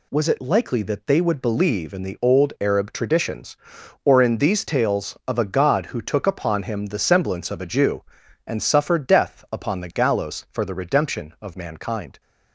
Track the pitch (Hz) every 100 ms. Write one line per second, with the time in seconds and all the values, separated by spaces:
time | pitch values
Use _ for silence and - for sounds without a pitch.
0 | _ 147 151 151 127 190 - 120 101 101
1 | - 151 170 147 123 113 175 101 78 95
2 | 95 - 123 131 143 - 101 101 101 -
3 | 110 165 - 64 - - - - - -
4 | - 127 123 113 147 202 - 147 110 101
5 | - - - 117 101 131 147 107 85 117
6 | - 143 - - 123 101 95 104 104 104
7 | - 180 123 87 - 90 87 131 127 67
8 | - _ _ _ - 110 - 147 - 170
9 | 131 185 92 - - 107 - 92 87 120
10 | 127 117 78 - - - 98 90 87 139
11 | 151 - 76 - 101 85 85 80 - 113
12 | 76 - _ _ _